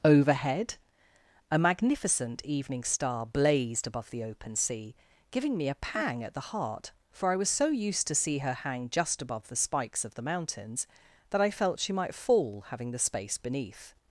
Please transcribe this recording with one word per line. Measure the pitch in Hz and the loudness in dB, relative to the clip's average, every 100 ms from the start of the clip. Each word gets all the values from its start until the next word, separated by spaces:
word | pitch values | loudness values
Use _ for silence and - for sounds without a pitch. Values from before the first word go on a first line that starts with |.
Overhead | 156 147 139 135 147 143 240 - _ _ _ _ _ _ _ | 10 8 8 4 0 -2 -4 -8 _ _ _ _ _ _ _
a | 156 | 4
magnificent | 170 180 233 285 185 - 120 117 | 4 4 2 2 0 0 -2 -6
evening | - 143 135 127 | -4 -4 -4 -6
star | - - 135 120 | -4 -2 0 -2
blazed | 113 139 143 147 120 117 | -2 4 6 6 2 -2
above | - 117 - | -4 -8 -8
the | 120 | -8
open | 110 107 113 | -8 -10 -6
sea, | 110 - 113 110 - _ _ _ | -2 -2 -2 -10 -16 _ _ _
giving | 254 285 220 | -4 0 0
me | 139 | 0
a | |
pang | - - 320 302 120 | -2 -6 -4 -2 -4
at | 113 | -6
the | - - | -8 -8
heart, | 220 120 107 - _ _ | -4 -4 -6 -12 _ _
for | - 190 | -2 0
I | |
was | 185 196 | 2 0
so | - 294 | 2 2
used | 277 208 180 - | 2 0 0 0
to | |
see | 151 - 143 | 0 0 0
her | 135 | -2
hang | 123 143 127 120 | -4 -6 -6 -2
just | - 170 - | 0 0 -4
above | 123 110 - | -4 -8 -6
the | 120 | -2
spikes | - 147 117 - | 0 0 -2 -4
of | 110 | -6
the | - | -6
mountains, | 127 180 160 - 107 117 - - _ _ _ | -4 -4 -4 -8 -8 -8 -8 -12 _ _ _
that | 202 | 2
I | 202 | 2
felt | - 190 - | 2 0 0
she | - | -2
might | 190 185 | -2 -4
fall, | - - 233 127 101 - | -4 4 4 4 -6 -10
having | 113 120 | -8 -6
the | 120 | -2
space | - 107 101 - | -2 -2 -6 -6
beneath. | 123 135 104 - - _ _ | -4 -4 -6 -12 -20 _ _